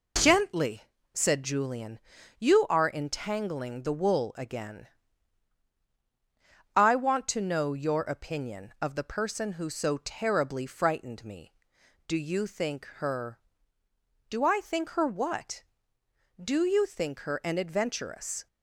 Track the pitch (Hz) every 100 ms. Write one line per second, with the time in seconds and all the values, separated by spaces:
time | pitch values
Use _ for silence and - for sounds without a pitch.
0 | _ - 294 370 403 170 135 110 - _
1 | _ - - 143 131 139 135 120 110 110
2 | _ - - _ 240 415 - 165 160 151
3 | 147 - 208 214 208 147 123 123 135 151
4 | 190 175 113 - 127 120 107 107 - _
5 | _ _ _ _ _ _ _ _ _ _
6 | _ _ _ _ _ - _ 196 208 254
7 | 262 262 247 233 190 170 147 139 151 151
8 | - 143 - 156 127 98 98 - 151 143
9 | 143 - 214 - 220 170 160 - 156 143
10 | - - 220 196 135 131 131 - 165 156
11 | 127 110 110 95 - _ _ _ _ _
12 | - 165 151 190 208 - 160 143 - -
13 | 143 131 120 117 _ _ _ _ _ _
14 | _ _ _ 220 285 415 - 330 320 -
15 | 302 180 294 330 - - _ _ _ _
16 | _ _ _ - 180 285 359 403 403 -
17 | 156 139 - 147 170 170 175 175 233 -
18 | 107 - - - - _